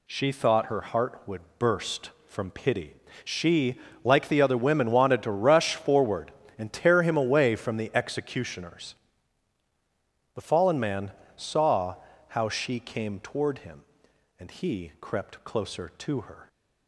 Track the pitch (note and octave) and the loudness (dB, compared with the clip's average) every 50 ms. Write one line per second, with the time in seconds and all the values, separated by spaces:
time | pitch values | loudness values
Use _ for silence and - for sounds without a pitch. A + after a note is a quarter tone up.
0 | _ _ - - C#3 C#3 C3 - - A#2 A2 A2 - - A2 G2 - - - A#2 | _ _ -6 -2 -2 -2 -2 0 2 4 4 4 0 -2 -6 -6 -6 -2 -2 -2
1 | A#2+ - - - - - G2 F2 E2+ _ _ _ A#2+ A#2 G#2 F2 - - - - | -2 -2 -6 -14 -12 -12 -12 -12 -12 _ _ _ 0 0 0 0 -4 -8 -10 -10
2 | - - - _ _ _ - - G2 F#2 - - - C#3 A#2 G2 D#2+ C#2+ - - | -12 -16 -20 _ _ _ -8 -8 -8 -8 -10 -2 -2 -2 -2 -2 -6 -10 -16 -20
3 | _ - - - - - - - - D#3+ E3+ D#3+ C3+ A#2+ B2+ - - - - - | _ -20 -20 -18 -12 -10 -8 -2 2 2 2 4 2 0 -2 -6 -16 -20 -20 -4
4 | _ A2+ C3+ D3+ - - D#3 C#3+ C#3 C3 C3 A#2+ A#2 C#3+ D#3 D3+ B2+ A2+ A#2 B2 | _ 4 4 4 4 2 4 4 6 4 4 2 2 2 2 2 2 4 4 4
5 | C3 C3+ C3 A#2 G#2+ A#2+ G2+ G2 G#2 C3+ D#3 E3 E3 - - - - - C#3 C#3 | 6 6 4 2 2 -4 -4 2 6 6 6 6 4 0 -6 -4 0 2 4 4
6 | C3+ A2 G2 E2 D2+ - - - - - _ - A2 G#2+ - - - F3 F3 F3 | 4 2 0 -4 -4 -12 -20 -20 -20 -20 _ -12 -12 -10 -10 2 4 4 4 6
7 | E3+ E3 D#3+ D3+ C3+ B2 C3+ D#3 C#3+ A#2+ A2 G2+ - B2 A2 A2 A2 G#2 - B2 | 4 2 0 0 2 2 4 4 4 2 2 0 -4 -6 -4 -4 -6 -2 -2 -2
8 | - - - - - - - C3 A#2+ - - F#2 F2 E2+ E2+ - - - - _ | -2 -2 -8 -10 -10 -6 -6 -6 -6 -6 -10 -12 -14 -14 -16 -18 -20 -20 -20 _
9 | _ _ _ _ _ _ _ _ _ _ _ _ _ _ _ _ _ _ _ _ | _ _ _ _ _ _ _ _ _ _ _ _ _ _ _ _ _ _ _ _
10 | _ _ _ _ _ _ _ B2+ - - D3+ E3 F#3 F#3 E3 C#3 A#2 G#2 G2 G2 | _ _ _ _ _ _ _ -16 -4 0 2 2 4 2 2 0 -2 -2 -4 -4
11 | G2+ G2 - - - _ _ - - - - D#3 D#3 D#3 B2 G2 F2+ F#2 F2+ - | -6 -10 -14 -18 -20 _ _ -16 -14 -4 0 2 2 4 2 2 0 -4 -8 -14
12 | - - - _ _ _ - A#2 A2+ G#2+ - - - - B2+ A#2 - - - B2+ | -20 -20 -20 _ _ _ -4 -4 -2 -2 -4 -6 -6 -6 -6 -8 -8 -8 -8 -6
13 | A2 G#2 G2+ F#2+ - - - C#3+ D3 D3 C3+ - - F#2 D2+ C#2+ _ _ _ _ | -6 -6 -8 -10 -12 -10 -6 -4 -4 -4 -4 -6 -14 -18 -20 -20 _ _ _ _
14 | _ _ _ _ _ _ _ _ F#2 F2+ - - - F#3 B2 F#2 F2 D#2+ - _ | _ _ _ _ _ _ _ _ -20 -20 -12 -8 -6 -4 -4 -6 -8 -12 -16 _
15 | - - - G2+ - - - - _ - - A2+ G2 - - - F2+ E2 _ - | -10 -6 -6 -6 -6 -8 -18 -20 _ -4 -4 -4 -4 -2 -8 -12 -12 -12 _ -12
16 | - - D3 B2 F#2+ - - - - _ _ _ _ _ _ _ _ | -6 -6 -6 -6 -6 -10 -20 -20 -20 _ _ _ _ _ _ _ _